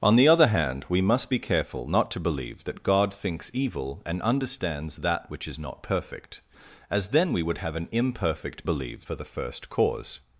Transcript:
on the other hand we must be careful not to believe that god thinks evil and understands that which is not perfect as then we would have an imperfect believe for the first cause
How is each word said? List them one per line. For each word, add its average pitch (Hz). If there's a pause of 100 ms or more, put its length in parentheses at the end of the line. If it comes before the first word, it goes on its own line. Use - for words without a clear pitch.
on 104
the 127
other 165
hand 73
we 90
must 107
be 131
careful 76
not 92
to -
believe 67
that -
god 98
thinks -
evil 82
and 90
understands 90
that 85
which -
is 73
not 71
perfect - (480)
as 98
then 147
we 92
would 82
have 82
an 82
imperfect 110
believe 65
for -
the 78
first -
cause 60 (180)